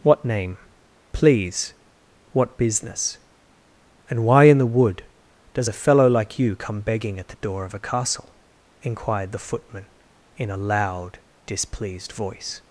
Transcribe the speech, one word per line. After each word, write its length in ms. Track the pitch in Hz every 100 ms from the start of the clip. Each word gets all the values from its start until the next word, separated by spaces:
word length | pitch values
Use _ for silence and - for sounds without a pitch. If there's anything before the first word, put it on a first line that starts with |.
"What 220 | 151 147
name, 320 | 123 107 90 90 - _ _ _ _
please, 640 | - 156 120 90 - - _ _ _ _ _ _
what 260 | 131 123 -
business, 640 | 117 107 - - - - _ _ _ _ _ _ _ _ _
and 160 | 117
why 200 | 113 135
in 120 | 147 139
the 80 |
wood 400 | 123 120 117 90 - _ _ _ _
does 160 | - 117
a 60 |
fellow 340 | - - 143 131
like 320 | 120 110 -
you 160 | 123
come 240 | 95 - 107
begging 400 | 104 110 110 95
at 80 | -
the 80 | -
door 280 | 107 95
of 80 | 92
a 80 | 101
castle?" 560 | - 123 120 - - _ _ _ _ _
inquired 520 | 123 110 - 104 95
the 120 | 107
footman 420 | - - _ 101 101 _ _ _ _
in 160 | - 113
a 60 | 98
loud 600 | 101 104 98 90 90 - _ _ -
displeased 640 | 101 - - 104 90 -
voice. 500 | - 98 - - - _